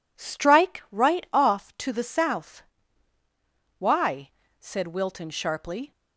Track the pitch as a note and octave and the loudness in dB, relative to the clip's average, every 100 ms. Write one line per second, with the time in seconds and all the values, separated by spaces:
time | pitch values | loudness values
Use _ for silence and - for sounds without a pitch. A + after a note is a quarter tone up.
0 | _ _ - - C#4+ D4 F#4 - _ G3+ | _ _ -16 0 6 6 6 -4 _ 0
1 | C4+ F4+ - C#4 C4+ G3+ - - - A3+ | 2 2 0 2 2 0 -6 -10 -6 -6
2 | A#3+ - E4 G3+ - - _ _ _ _ | -4 -2 -2 -2 -8 -20 _ _ _ _
3 | _ _ _ _ _ _ _ _ F#3+ D#4+ | _ _ _ _ _ _ _ _ 0 0
4 | C4 C#3 C#3 _ _ _ - G3+ E3+ F3 | 0 -4 -14 _ _ _ -10 -8 -6 -4
5 | F#3+ - D#3+ - E3+ D#3 - F#3+ C#4+ _ | -6 -6 -10 -6 -6 -6 -8 -10 -12 _
6 | _ | _